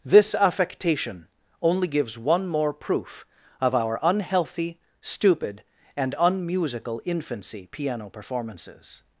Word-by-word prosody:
This 210 +1 +10
affectation 175 - 0 0.3
only 180 +2 +2
gives 145 -7 -1
one 165 +11 +1
more 155 -3 -1
proof - - -5 0.3
of 130 0 +1
our 115 -2 0
unhealthy, 170 -2 -1 0.2
stupid, 160 - +3 0.3
and 135 -2 -2
unmusical 170 -10 0
infancy 115 - -1
piano 125 -8 -6
performances. 115 +2 -6
155 Hz, 105 wpm, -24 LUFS, 115-180 Hz, 0.3 s, This